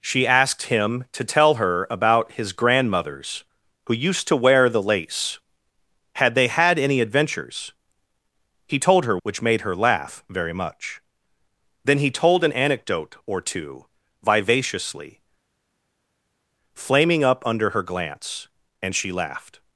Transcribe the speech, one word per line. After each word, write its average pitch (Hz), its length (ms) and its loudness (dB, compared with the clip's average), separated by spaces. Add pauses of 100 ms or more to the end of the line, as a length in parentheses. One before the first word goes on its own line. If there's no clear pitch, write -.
She 127 240 0
asked 127 380 2
him 117 500 -2
to - 100 -10
tell 151 320 4
her 92 360 -2
about 113 420 0
his 98 200 -8
grandmothers, 98 920 0 (420)
who 120 80 -2
used 156 340 -2
to - 80 4
wear 131 320 6
the 110 140 0
lace: 98 580 -4 (760)
had 120 180 2
they 127 140 4
had 170 320 2
any 139 220 0
adventures? 110 720 -4 (960)
He 143 140 -4
told 180 260 4
her 107 180 0
which - 200 -8
made 113 200 0
her 95 120 -6
laugh 95 540 -2
very 85 240 -6
much; - 480 -10 (840)
then 143 140 4
he 139 140 0
told 170 340 2
an 151 80 0
anecdote 123 640 -2 (100)
or 95 160 -4
two, 71 460 -10 (360)
vivaciously, 107 1000 -2 (1500)
flaming 156 500 2
up 131 220 2
under 110 240 0
her 101 120 -2
glance, 90 680 -8 (340)
and 92 120 -6
she 95 160 -6
laughed. 85 500 -8 (160)